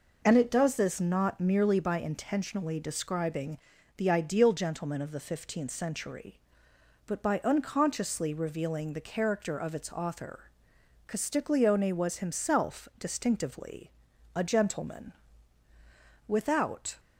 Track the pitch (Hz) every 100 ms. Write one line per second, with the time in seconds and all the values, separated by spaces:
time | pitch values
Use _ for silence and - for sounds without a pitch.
0 | _ _ 214 240 240 240 269 254 196 -
1 | 175 185 196 - 180 196 208 196 175 175
2 | 156 151 - 202 185 202 160 160 156 -
3 | - 180 165 156 139 151 _ _ _ -
4 | 190 170 156 196 233 175 170 156 151 143
5 | 147 151 - 160 - 165 135 - 170 151
6 | 139 127 - - _ _ _ _ _ _
7 | - 202 208 202 - 294 - 277 302 -
8 | - - 160 151 160 156 160 160 156 151
9 | - - 220 202 - 147 165 160 - -
10 | 170 - - - - _ _ _ _ _
11 | - - - 285 294 294 226 208 196 175
12 | 175 - 180 - - 277 - - - _
13 | 180 - 240 214 139 - - - - _
14 | _ _ - 170 180 226 208 - - -
15 | - - _ - _ _ _ - - -
16 | - _ - 208 - 302 147 90 - -
17 | _